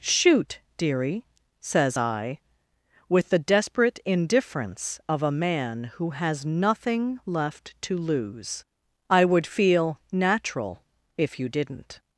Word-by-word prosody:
"Shoot, 335 -8 +5 0.2
dearie," 150 - -1 0.3
says 135 -7 +1
I, 115 +3 -2 0.7
with 180 0 +3
the 180 - +5
desperate 210 - +3
indifference 170 - -1
of 155 -2 0
a 150 -1 +1
man 135 -7 -2
who 170 -1 -4
has 155 -2 -3
nothing 230 +9 0
left 155 -6 -5
to 190 - -3
lose, 120 - -4 0.5
"I 185 -1 +8
would 175 -2 +4
feel 170 - +3
natural 190 +4 0 0.3
if 155 -4 -1
you 130 -1 -4
didn't." 135 0 -6
165 Hz, 120 wpm, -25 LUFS, 140-185 Hz, 0.7 s, I